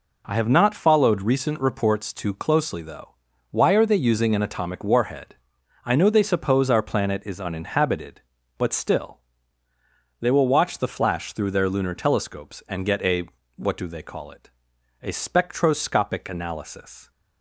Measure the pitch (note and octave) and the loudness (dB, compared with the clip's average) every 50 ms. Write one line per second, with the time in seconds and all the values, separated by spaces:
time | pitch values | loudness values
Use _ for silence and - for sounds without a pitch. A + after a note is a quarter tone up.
0 | _ _ _ _ _ - G2+ A2+ A2 A2+ B2+ E3 G3 G#3 - - - D#3+ D#3 D3+ | _ _ _ _ _ -4 -2 -2 2 4 4 4 4 2 0 0 4 4 4 6
1 | C#3 A#2+ G#2+ F#2+ F#2+ G#2+ B2+ C3 - D3 D3+ C#3 C3+ C3 C3 - - G#2+ G#2+ G#2+ | 6 4 2 2 2 0 0 0 -2 -6 -4 -2 -2 -2 -2 0 0 0 0 0
2 | - - - - - G#2 G2 _ - - D#3 D#3+ D3+ - - E2+ D#2+ D#2+ D2+ D2 | -4 -12 -12 -6 -6 -6 -6 _ 0 2 2 2 0 -2 -8 -8 -8 -10 -12 -14
3 | - _ _ _ _ _ _ _ _ _ - A2 C3 D#3 G3 G#3+ A3+ G#3+ G#3+ F#3+ | -16 _ _ _ _ _ _ _ _ _ 2 4 4 4 6 4 4 2 2 2
4 | C3+ A#2 A2+ G#2 A#2 A2 G#2+ G2+ G#2+ G2 - - F2+ F2 F2+ - - G2+ A2+ B2 | 4 2 2 4 2 2 2 0 0 -2 -4 -6 -4 -4 -6 -6 0 2 2 2
5 | A2 - D#2+ C#2 C#2 _ - _ _ _ _ _ _ _ _ _ _ A#2+ B2 C#3+ | 2 0 -6 -14 -14 _ -20 _ _ _ _ _ _ _ _ _ _ 0 2 4
6 | F3+ G#3 G#3 A3 G3+ - F#3 E3+ - - C3 C3+ C3+ B2+ B2 A2 G#2+ - - G#2 | 4 6 4 4 2 2 0 -2 2 2 2 4 4 4 2 2 2 0 -2 0
7 | G2+ G2 G2 G2+ - G#2 F#2 F2+ F#2+ F2 E2 D#2+ E2 - - C#3+ D3+ C#3 G#2 D#2+ | 0 0 -2 -4 -4 -8 -8 -6 -6 -6 -6 -6 -8 -4 0 0 0 0 0 -4
8 | D2+ C#2+ - - _ _ _ _ _ _ _ _ B2 A#2+ - - - - F#3+ B2 | -4 -14 -16 -20 _ _ _ _ _ _ _ _ -4 -2 -2 -6 -2 0 -2 -2
9 | - - - _ _ _ _ _ _ _ _ _ _ _ _ _ _ _ _ _ | -2 -8 -18 _ _ _ _ _ _ _ _ _ _ _ _ _ _ _ _ _
10 | _ _ _ _ A#2 A#2+ C3 C#3+ C3+ B2 B2+ D3 F3 - - - - - - - | _ _ _ _ 0 2 4 4 4 4 4 4 2 2 -2 -6 -6 -6 -2 -2
11 | A#2+ A2 E2+ E2 - - - - G2+ G2 F#2+ G2 F#2+ F#2+ F#2+ G2 F#2+ F#2 F2 - | 0 0 0 -2 -6 -10 -4 -4 -2 0 2 2 0 2 0 0 -2 -2 -4 -2
12 | - C#3+ C#3 G#2+ - - - D2+ D2 _ - - - - G2 F#2+ F#2 G2+ G2+ G2+ | 0 0 0 0 -2 -6 -12 -16 -16 _ -20 -20 -10 -8 -6 -4 -2 -2 -2 0
13 | G2 F#2 F2+ F2+ F2 - _ _ _ _ _ - - G2 F#2+ - G2 E2+ E2 D#2+ | 2 0 0 0 -2 -6 _ _ _ _ _ -4 -4 -4 -4 -4 -8 -8 -8 -12
14 | - - - D#2+ D2 D2 C#2+ - _ - _ _ _ _ _ _ _ _ _ _ | -12 -12 -12 -12 -12 -14 -18 -20 _ -20 _ _ _ _ _ _ _ _ _ _
15 | - - - - - - _ F3 F3+ - - - - D#3+ D3+ - - - - A2+ | -8 -8 -6 -6 -8 0 _ 0 0 0 -4 0 2 2 2 0 -4 0 0 0
16 | G#2 - G#2 F#2 _ - F#2+ E2+ E2+ E2+ E2 D#2 D2 - - - - - - - | 0 0 -4 -8 _ -8 -6 -6 -4 -6 -6 -8 -10 -12 -16 -18 -18 -20 -20 -20
17 | - _ _ _ _ _ _ _ | -20 _ _ _ _ _ _ _